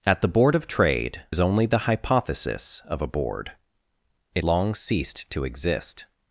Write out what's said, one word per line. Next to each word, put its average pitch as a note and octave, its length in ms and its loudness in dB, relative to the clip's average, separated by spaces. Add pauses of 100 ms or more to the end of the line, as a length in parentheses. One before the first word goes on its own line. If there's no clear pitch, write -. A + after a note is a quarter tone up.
At F#2+ 180 2
the G#2 60 2
Board A#2 280 4
of D#3+ 100 -2
Trade B1+ 640 0
is E2+ 100 -2
only G2 240 4
the A2+ 220 0
hypothesis - 1040 -2
of D#2 120 -4
a D2 60 -2
Board; A1+ 460 -4 (800)
it - 100 0
long F2 320 2
ceased - 560 -2
to C#2 140 -2
exist. C#2+ 640 -4 (240)